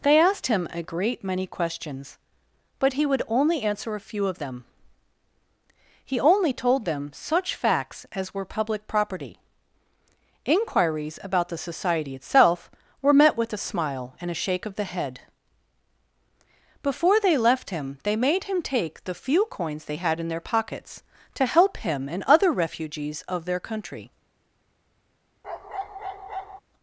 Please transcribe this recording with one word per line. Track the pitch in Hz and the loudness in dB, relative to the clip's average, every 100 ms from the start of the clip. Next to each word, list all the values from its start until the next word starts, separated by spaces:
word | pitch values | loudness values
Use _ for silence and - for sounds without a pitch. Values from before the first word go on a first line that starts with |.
They | 285 302 | 6 6
asked | 349 403 - | 6 2 0
him | 196 175 | 0 0
a | 170 | -6
great | 160 170 208 247 | -6 -2 -2 -2
many | 190 185 | -4 -4
questions, | 185 - 170 - 156 135 139 - _ _ _ _ _ _ | -4 -4 -4 -4 -8 -10 -12 -20 _ _ _ _ _ _
but | 269 | 0
he | 254 | 2
would | 294 269 - | 0 0 2
only | 233 294 330 | 2 2 2
answer | 208 208 226 | -2 -4 -6
a | 208 - | -8 -6
few | 208 | -2
of | 196 175 | -2 -2
them. | 139 123 - _ - _ _ _ _ _ _ _ _ _ _ _ | -6 -8 -14 _ -20 _ _ _ _ _ _ _ _ _ _ _
He | - 262 | -6 2
only | 277 403 349 | 4 4 2
told | 247 247 262 | 0 0 2
them | 190 143 143 | 0 -4 -6
such | - - 330 359 | -10 -2 -2 0
facts | - 226 160 - - - | -2 0 0 -2 -14 -10
as | 196 185 | -8 -6
were | 196 190 220 | -6 -6 -4
public | 214 214 - | -2 -4 -2
property; | 214 208 180 131 - _ _ _ _ _ _ _ _ _ _ | -2 -2 -6 -10 -16 _ _ _ _ _ _ _ _ _ _
inquiries | - 349 453 226 170 156 151 - | 0 2 2 2 2 0 -6 -8
about | 190 185 170 | -2 0 0
the | 165 | -6
society | - 160 185 170 139 | -8 -4 -2 0 -2
itself | 131 - 277 196 175 - _ _ _ | -8 2 6 6 4 -8 _ _ _
were | 277 | 4
met | 285 302 - | 8 6 4
with | 226 | -4
a | 208 | -4
smile | - 190 156 131 127 - | -4 -2 -2 -2 -8 -6
and | 175 | -6
a | 170 | -4
shake | - 185 | -2 -2
of | 214 | -4
the | 190 | -6
head. | 196 180 143 127 - _ _ _ _ _ _ _ _ _ _ _ _ _ _ _ | -6 -4 -4 -6 -20 _ _ _ _ _ _ _ _ _ _ _ _ _ _ _
Before | 285 - 349 415 | -4 2 4 4
they | 403 294 | 4 4
left | 226 254 - | 4 2 -2
him | 170 135 143 | -6 -6 -4
they | 208 | -2
made | 220 254 349 | 0 2 0
him | - 370 | 0 -2
take | - 262 165 - | 0 -2 -2 -6
the | - | -10
few | 175 - 320 440 | -8 0 2 2
coins | - 160 151 | -2 -4 -4
they | - 151 | -6 -2
had | 175 160 | 0 0
in | 165 | -2
their | 165 | -4
pockets, | - 226 220 127 - - _ _ - | 0 -2 -2 -10 -12 -20 _ _ -20
to | - | -4
help | 254 330 392 - | 2 4 4 2
him | 190 139 139 | -2 -2 -2
and | 180 | -4
other | - 320 381 | 4 6 6
refugees | 214 165 - 156 151 147 151 - | 2 -2 -2 -8 -6 -6 -8 -6
of | 180 | -4
their | 165 180 | -2 -4
country. | - 214 - 120 101 _ _ _ _ _ _ _ _ _ _ _ _ _ - - - 740 807 784 784 784 784 762 762 762 _ _ | -4 -6 -6 -12 -14 _ _ _ _ _ _ _ _ _ _ _ _ _ -14 -14 -10 -10 -10 -10 -12 -12 -10 -10 -10 -18 _ _